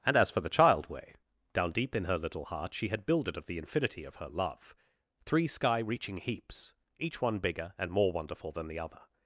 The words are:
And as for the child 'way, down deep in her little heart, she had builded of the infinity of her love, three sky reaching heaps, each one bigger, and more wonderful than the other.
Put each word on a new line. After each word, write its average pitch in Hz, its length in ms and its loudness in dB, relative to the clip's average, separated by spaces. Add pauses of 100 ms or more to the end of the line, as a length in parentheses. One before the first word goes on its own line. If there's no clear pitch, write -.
And 139 120 4
as 107 140 6
for - 100 0
the 80 80 -4
child 135 380 6
'way, - 260 -12 (400)
down 87 180 2
deep 123 240 -2
in 98 100 0
her 90 120 2
little 80 280 -4
heart, 80 280 -6
she - 140 -4
had 101 180 -4
builded 147 320 2
of 80 80 -8
the 87 120 -6
infinity 117 460 -2
of 67 120 -12
her 76 140 -10
love, - 460 -4 (500)
three 165 220 2
sky 120 320 2
reaching 104 380 -4
heaps, - 560 -8 (260)
each - 220 -6
one 110 180 0
bigger, 87 380 -2
and 92 140 -4
more 98 200 4
wonderful 80 400 -6
than 80 160 -6
the 80 120 -6
other. 80 220 -8 (240)